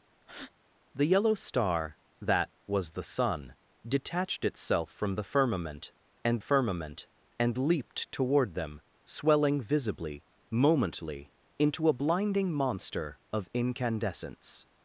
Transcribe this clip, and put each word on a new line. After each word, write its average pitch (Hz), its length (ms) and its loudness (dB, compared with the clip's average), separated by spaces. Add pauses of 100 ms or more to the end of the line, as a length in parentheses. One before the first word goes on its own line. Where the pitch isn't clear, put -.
(920)
The 143 120 2
yellow 208 280 4
star 87 640 0 (220)
that 92 300 2 (160)
was 98 240 0
the - 140 -6
sun 80 520 0 (320)
detached 170 560 -2
itself 92 480 0
from 98 240 -2
the 92 80 -2
firmament 90 720 -2 (280)
and 117 220 0
firmament 92 680 -2 (280)
and 120 220 0
leaped 147 540 -2
toward 131 420 0
them, 76 260 -6 (260)
swelling 147 540 2
visibly, 98 640 -2 (280)
momently, 101 800 2 (260)
into 151 300 2
a 147 60 4
blinding 185 600 0
monster 98 680 -2 (140)
of 107 200 -4
incandescence. 113 1120 -2 (160)